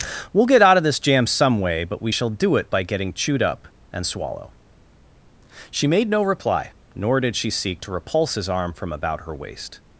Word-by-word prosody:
We'll 215 +4 +5
get 255 -2 +6
out 185 -2 +9
of 185 - +3
this 150 -7 +1
jam 135 -3 +3
some 130 -4 +3
way, 85 -3 -1
but 85 - -8
we 115 0 -3
shall 115 +2 0
do 105 - +1
it - - -3
by 95 - +1
getting 95 0 -5
chewed 140 -2 -1
up - - -3 0.2
and 90 - -7
swallow." - - -6 1.2
She 145 - 0
made 205 +9 +2
no 210 0 +2
reply, 195 -2 -2 0.2
nor 125 +8 0
did 120 -5 -2
she 110 - -2
seek 95 -4 -3
to - - -12
repulse 155 - -2
his 100 -3 -5
arm 90 -2 -3
from 80 - -9
about - - -5
her - - -11
waist. - - -13
115 Hz, 210 wpm, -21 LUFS, 95-160 Hz, 1.2 s, out